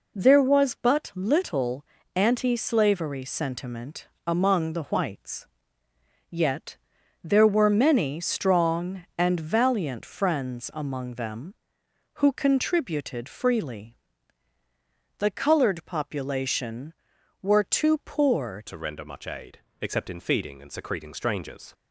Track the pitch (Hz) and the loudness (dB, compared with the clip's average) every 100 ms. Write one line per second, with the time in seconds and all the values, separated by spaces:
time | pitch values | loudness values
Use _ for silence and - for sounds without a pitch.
0 | _ 196 233 285 262 277 277 - 240 294 | _ 2 6 6 6 4 2 2 2 2
1 | - 180 196 311 - 147 123 131 _ _ | -2 -6 0 0 2 -2 -2 -4 _ _
2 | _ - 208 247 254 240 - 226 208 196 | _ 0 2 2 0 -2 0 2 4 2
3 | 156 139 131 - 143 123 123 120 123 - | -2 -6 -8 -4 -4 -4 -8 -8 -10 -12
4 | - _ - 175 190 185 160 160 147 185 | -20 _ -2 0 2 2 0 -4 -4 -2
5 | 135 101 - - - _ _ _ _ _ | -2 -8 -14 -16 -16 _ _ _ _ _
6 | _ _ _ 165 151 131 - - _ _ | _ _ _ 0 0 0 -8 -20 _ _
7 | _ _ 160 202 214 208 208 208 285 269 | _ _ 2 6 6 6 4 4 4 4
8 | 139 151 - - 190 180 165 165 175 190 | 2 -4 -6 -2 2 4 2 0 -4 -8
9 | - - 180 175 156 220 254 233 151 123 | -10 -2 0 0 0 2 2 2 -2 -6
10 | - - 190 151 127 120 - 156 143 131 | -10 -2 0 0 -2 -6 -8 -6 -4 -4
11 | 123 120 113 110 156 - _ _ _ _ | -6 -6 -6 -6 -10 -16 _ _ _ _
12 | _ - 285 - 277 269 - 339 254 151 | _ 2 2 2 2 2 2 -2 0 -6
13 | - 120 120 - 247 240 151 110 110 _ | -4 -8 -8 -2 0 0 -2 -8 -12 _
14 | _ _ _ _ _ _ _ _ _ _ | _ _ _ _ _ _ _ _ _ _
15 | _ _ 208 - 285 311 233 170 - 165 | _ _ -4 0 2 4 4 0 -4 -4
16 | - 147 135 135 131 - 120 113 147 _ | -4 -6 -4 -4 -2 -4 -6 -8 -12 _
17 | _ _ _ _ 190 208 202 - 311 311 | _ _ _ _ 2 2 2 0 2 0
18 | - - 285 180 117 98 - 87 78 76 | -2 0 2 2 -2 -8 -12 -6 -6 -6
19 | 73 69 85 69 64 - _ _ 107 113 | -10 -10 -8 -10 -12 -20 _ _ -4 -4
20 | - 85 - 127 76 69 71 - - 87 | -6 -10 -2 -2 -2 -14 -14 -14 -8 -8
21 | 76 73 123 101 76 - - _ _ | -8 -6 -4 -4 -6 -14 -20 _ _